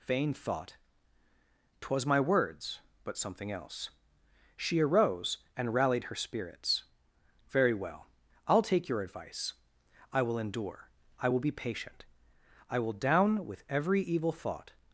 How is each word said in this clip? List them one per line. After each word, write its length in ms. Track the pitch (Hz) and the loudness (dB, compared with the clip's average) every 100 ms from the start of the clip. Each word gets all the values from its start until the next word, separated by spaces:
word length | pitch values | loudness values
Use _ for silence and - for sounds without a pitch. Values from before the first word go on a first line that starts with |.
Vain 320 | - 127 147 | 0 0 0
thought! 440 | 131 - 82 82 - _ _ _ _ _ _ _ _ _ _ | -2 -4 -6 -8 -20 _ _ _ _ _ _ _ _ _ _
'Twas 260 | - 135 | -4 -2
my 140 | 131 143 | 2 2
words, 640 | 139 196 92 - - - _ _ | 4 2 0 -6 -12 -12 _ _
but 140 | - - | -8 -6
something 340 | 101 92 104 | -6 -6 -6
else. 400 | 98 - - - _ _ _ _ _ _ - | -6 -8 -12 -12 _ _ _ _ _ _ -10
She 220 | - 165 | -2 2
arose 580 | 151 185 180 90 - - _ | 4 6 4 0 -6 -8 _
and 180 | - 120 | -6 -2
rallied 320 | 120 131 123 | 2 2 2
her 100 | - | -2
spirits. 680 | 104 - 113 87 78 - - - _ _ _ _ _ _ | -8 -6 -6 -6 -8 -4 -4 -6 _ _ _ _ _ _
"Very 260 | 135 123 | 4 4
well! 340 | 107 90 76 - _ _ _ - | 2 -6 -10 -20 _ _ _ 4
I'll 140 | 208 | 4
take 280 | 220 180 175 | 4 0 2
your 120 | 113 | -4
advice. 520 | 95 90 85 - - - _ _ _ - - | -4 -10 -12 -10 -10 -10 _ _ _ -20 -2
I 100 | 135 | 0
will 160 | 120 117 | 2 0
endure. 520 | 110 113 98 - - _ - - | -2 -4 -6 -8 -20 _ -20 -2
I 100 | 127 | 2
will 120 | 127 | 2
be 120 | 143 | 0
patient. 540 | - 123 107 - - - _ _ _ _ - - | -2 -6 -6 -10 -14 -20 _ _ _ _ -20 -4
I 100 | 123 | -2
will 140 | 113 | -2
down 520 | 104 131 165 202 214 151 | -2 2 4 4 2 -4
with 180 | 98 - | -10 -4
every 340 | 139 156 196 | -2 2 0
evil 300 | 170 170 160 | 2 0 0
thought. 400 | - 113 85 - _ _ | -2 -6 -6 -10 _ _